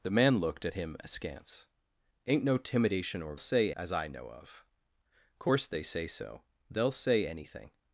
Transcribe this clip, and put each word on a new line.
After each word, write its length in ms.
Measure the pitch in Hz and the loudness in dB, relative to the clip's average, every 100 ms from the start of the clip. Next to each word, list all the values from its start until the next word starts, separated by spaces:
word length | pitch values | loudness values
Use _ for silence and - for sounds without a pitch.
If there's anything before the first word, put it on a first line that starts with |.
The 80 | 95 | 4
man 280 | 107 135 120 | 6 6 6
looked 260 | 82 - | 2 0
at 80 | 87 | -4
him 220 | 92 82 76 | -4 -6 -8
askance. 640 | - - 82 69 - - - _ _ _ _ _ | -8 -6 -6 -10 -12 -14 -16 _ _ _ _ _
"Ain't 180 | - 143 | 0 2
no 140 | 135 127 | 2 0
'timidation 640 | - 123 113 95 90 92 | 2 2 4 2 -2 -6
or 140 | 78 73 | -6 -6
say, 340 | - 123 104 | 0 2 2
as 180 | - 85 | -2 -4
I 160 | 85 78 | -4 -4
know 200 | 64 60 | -8 -12
of. 360 | 60 76 - _ _ _ _ _ _ _ _ | -14 -18 -20 _ _ _ _ _ _ _ _
'Course 280 | 135 131 - | 2 2 2
they 160 | 80 | -4
say 240 | - 85 82 | -4 -4 -4
so; 360 | - 53 55 _ _ _ | -6 -10 -12 _ _ _
they'll 220 | 107 123 | 0 0
say 340 | 131 135 113 85 | 0 2 2 2
anything. 440 | 82 76 - 55 _ _ | -6 -12 -14 -16 _ _